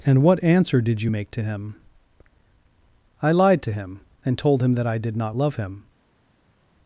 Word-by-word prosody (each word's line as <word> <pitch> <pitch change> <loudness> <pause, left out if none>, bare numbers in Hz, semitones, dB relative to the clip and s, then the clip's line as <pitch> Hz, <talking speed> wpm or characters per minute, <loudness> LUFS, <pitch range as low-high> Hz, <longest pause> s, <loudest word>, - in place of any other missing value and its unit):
"And 135 -1 +5
what 180 +1 +5
answer 165 -5 +4
did 115 -2 -2
you 115 0 -1
make 105 -2 -4
to 115 - -6
him?" 105 0 -8 1.5
"I 150 +2 +2
lied 185 +1 +5
to 115 - -5
him 100 -2 -10 0.2
and 130 -2 -1
told 140 -2 +2
him 125 -1 +2
that 120 0 -2
I 115 0 -2
did 115 0 -6
not 110 0 -5
love 145 +2 -1
him." 100 -1 -10
115 Hz, 185 wpm, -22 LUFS, 110-145 Hz, 1.5 s, And